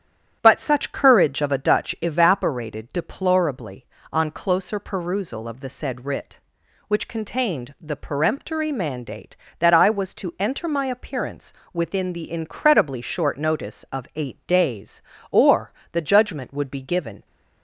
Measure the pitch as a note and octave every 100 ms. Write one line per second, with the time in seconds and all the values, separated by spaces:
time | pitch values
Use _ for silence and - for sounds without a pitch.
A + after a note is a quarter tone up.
0 | _ _ _ _ A3+ - - D4 - -
1 | C4+ A#3 D3+ C#3 C#3+ C3+ D#3+ C#3+ - -
2 | E3+ D3+ E3+ G3+ F3 B2+ A2+ A2 A2+ -
3 | - - F#3 F#3 E3 C3 A2 G2 _ _
4 | - D#3 D#3 - - F#3 - G#3 - F#3
5 | E3+ G3+ F#3+ A2+ A2+ B2 C3+ - C#3+ B2
6 | C3 C3 - - _ _ _ _ _ G#3
7 | - A3+ G#3+ B3+ A#3+ D3 B2 - D3+ D3+
8 | - C#3+ E3 C4+ - D#4+ D#4 C4+ D#3+ B2+
9 | A#2 G#2+ - - - _ E3+ E3+ F#3+ G3+
10 | F#3+ - F#3 - G#3 C#4 E4 C#4+ C4+ C#3+
11 | - B3+ C#3 E2+ - - _ E3+ E3 F#3+
12 | F#3 E3+ D#3+ E3 D#3 - D4+ C4 D3 C3
13 | - - D3+ - D#3 D#3+ G#2+ - - C3+
14 | B2+ D3+ C#3 - - F3+ D#3 G#2+ - -
15 | _ - - G3+ C#4+ C#3+ A2 _ _ E3+
16 | D3+ G3+ A3 D#3 B2+ C#3+ C#3 C#3 C3 D3
17 | C3 G2+ _ _ _ _